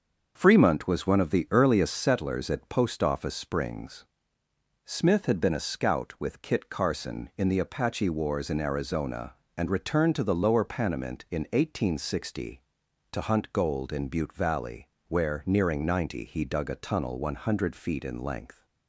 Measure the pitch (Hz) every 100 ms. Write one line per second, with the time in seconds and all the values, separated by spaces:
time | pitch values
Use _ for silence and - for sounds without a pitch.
0 | _ _ _ - 185 220 98 78 - 85
1 | - 98 82 92 - 110 135 107 80 -
2 | - 127 71 64 - 76 _ - 120 -
3 | 78 67 71 - - 87 62 55 57 -
4 | _ _ _ _ _ _ _ _ - -
5 | 165 202 - 98 92 76 - - 113 71
6 | 60 - 71 - - 127 - - 90 78
7 | 62 57 60 - 95 92 85 - 120 -
8 | 98 78 76 73 71 76 73 71 69 82
9 | 69 60 60 _ _ - 87 95 - 151
10 | 165 151 104 85 104 117 101 - 107 71
11 | 64 64 - 82 73 120 156 - 104 73
12 | - 92 - - 57 - _ _ _ _
13 | _ - 85 110 - 104 85 67 67 73
14 | 67 80 78 - 85 78 60 57 - _
15 | _ 87 78 73 90 101 90 73 78 90
16 | 80 62 57 80 69 76 69 67 - 95
17 | 64 64 76 - - 107 90 - - 71
18 | 67 60 67 60 - - _ _